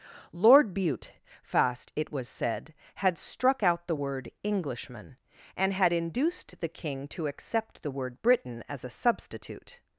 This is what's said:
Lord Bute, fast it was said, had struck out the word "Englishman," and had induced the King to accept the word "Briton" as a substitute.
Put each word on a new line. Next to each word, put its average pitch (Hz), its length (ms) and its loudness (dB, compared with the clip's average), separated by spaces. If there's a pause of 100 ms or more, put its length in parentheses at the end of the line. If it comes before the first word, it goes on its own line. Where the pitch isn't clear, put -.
(300)
Lord 220 420 6
Bute, 170 460 -2 (240)
fast 127 520 0
it 156 160 -2
was 131 160 -2
said, 123 460 -2 (220)
had 180 220 2
struck - 460 0
out 175 240 0
the 165 80 0
word 139 380 -4 (120)
"Englishman," 131 720 -4 (380)
and 190 180 0
had 180 180 4
induced 170 680 -2
the 165 80 -2
King 139 420 -6
to 156 180 -4
accept - 540 -4
the 143 100 -2
word 127 300 -6
"Briton" 123 460 2
as 139 160 -6
a 123 60 -6
substitute. - 920 -2 (160)